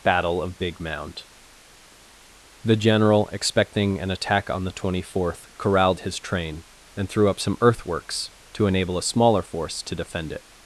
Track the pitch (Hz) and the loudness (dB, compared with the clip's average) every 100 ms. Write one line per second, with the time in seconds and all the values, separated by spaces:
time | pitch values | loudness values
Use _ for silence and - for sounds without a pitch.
0 | 101 90 87 87 90 87 90 80 82 76 | 2 2 0 -2 -4 -6 -8 -6 -8 -8
1 | 76 - - - - - - - - - | -10 -14 -20 -20 -20 -20 -20 -20 -20 -20
2 | - - - - - - 113 110 110 110 | -20 -20 -20 -20 -20 -8 0 4 4 6
3 | 107 104 107 98 - - 101 107 101 98 | 6 4 2 -4 -2 0 0 0 0 0
4 | 95 92 - 101 - 92 92 - 98 92 | -4 -6 0 0 0 -4 -6 -4 -4 -4
5 | - 98 87 - - - 104 98 92 90 | -4 -2 -2 -4 -18 -4 2 4 4 2
6 | 95 - - 95 80 78 - - - - | -4 -10 -6 -4 -4 -10 -16 -20 -16 -8
7 | 98 110 104 95 - 95 120 117 90 80 | -4 2 2 2 -4 2 2 2 -4 -6
8 | - - - - - - 101 95 90 90 | -6 -10 -10 -16 -20 0 2 2 0 -2
9 | - 117 117 101 - 85 80 - - 85 | -2 2 4 4 -2 -8 -6 -8 -10 -8
10 | 82 87 80 73 - - | -8 -8 -8 -10 -14 -20